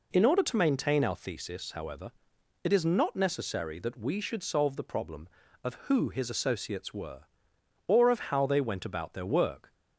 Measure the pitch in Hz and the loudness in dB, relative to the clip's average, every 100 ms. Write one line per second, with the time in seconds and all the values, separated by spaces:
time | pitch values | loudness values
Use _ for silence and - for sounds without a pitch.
0 | _ 185 226 370 - 220 165 135 - 147 | _ 4 6 4 2 2 2 2 2 2
1 | 117 90 - 80 - 87 - 82 78 71 | 2 -2 -8 -10 -8 -8 -8 -8 -8 -8
2 | 98 _ _ _ _ _ 170 190 165 185 | -12 _ _ _ _ _ 2 2 4 2
3 | 359 190 190 - - 98 82 82 113 127 | 2 0 -2 -2 -6 -4 -4 -4 -6 -4
4 | 113 202 - 220 - 151 147 135 135 110 | -4 -4 -4 -6 -2 0 0 -2 -6 -6
5 | 82 76 80 _ _ _ 127 - - 269 | -6 -10 -14 _ _ _ -8 -8 0 2
6 | 156 120 120 120 139 117 - 98 - 104 | 2 -2 -4 -2 -2 -2 -4 -8 -6 -10
7 | 80 67 - _ _ _ _ _ - 220 | -10 -12 -18 _ _ _ _ _ 2 6
8 | 240 240 - 139 135 143 123 95 104 90 | 6 2 0 0 2 2 2 -2 -4 -6
9 | 80 95 92 151 117 67 - _ _ | -6 -6 0 2 0 -2 -18 _ _